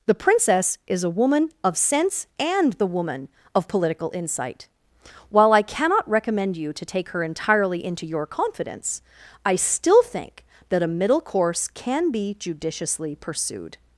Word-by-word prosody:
The 220 - +5
Princess 385 - +3
is 180 -1 -2
a 175 - 0
woman 280 - +2
of 185 -4 +1
sense 335 - +2
and 345 - +2
the 205 +2 0
woman 160 -7 -5 0.2
of 190 -4 +1
political 165 -5 -2
insight. 170 -3 -5 0.6
While 215 +1 +7
I 215 - +8
cannot 325 - 0
recommend 210 -4 0
you 150 -1 -6
to 150 - -10
take 185 -2 -5
her 175 - -4
entirely 180 +2 +1
into 175 -2 -6
your 160 -2 -4
confidence, 445 - -4 0.4
I 195 -2 +3
still 385 - +6
think 480 - -11 0.2
that 180 -2 +1
a - - 0
middle 195 - +2
course 175 - -1
can 295 +7 -2
be 205 -3 -4
judiciously 160 -3 -5
pursued." 145 - -6
190 Hz, 155 wpm, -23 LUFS, 170-255 Hz, 0.6 s, I